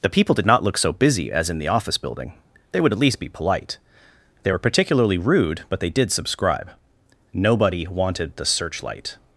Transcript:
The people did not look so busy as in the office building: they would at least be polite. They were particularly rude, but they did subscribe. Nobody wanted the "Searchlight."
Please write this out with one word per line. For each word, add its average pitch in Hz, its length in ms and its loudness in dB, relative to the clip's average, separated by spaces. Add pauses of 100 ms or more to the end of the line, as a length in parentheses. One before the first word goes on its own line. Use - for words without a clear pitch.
The 98 80 2
people - 260 4
did 98 100 0
not 113 180 6
look 95 140 0
so - 140 0
busy 101 400 0
as 82 180 -2
in 82 100 -4
the 76 100 -4
office 110 280 -2
building: 64 360 -8 (380)
they 180 100 -2
would 156 100 2
at 101 80 -2
least 131 200 2
be - 100 -10
polite. - 480 -4 (640)
They 95 80 2
were 92 80 0
particularly 120 600 2
rude, 92 520 2
but 92 100 -4
they 87 100 -2
did 107 240 0
subscribe. - 580 -2 (640)
Nobody 95 520 2
wanted 90 500 -4
the 76 100 -8
"Searchlight." - 720 -6 (180)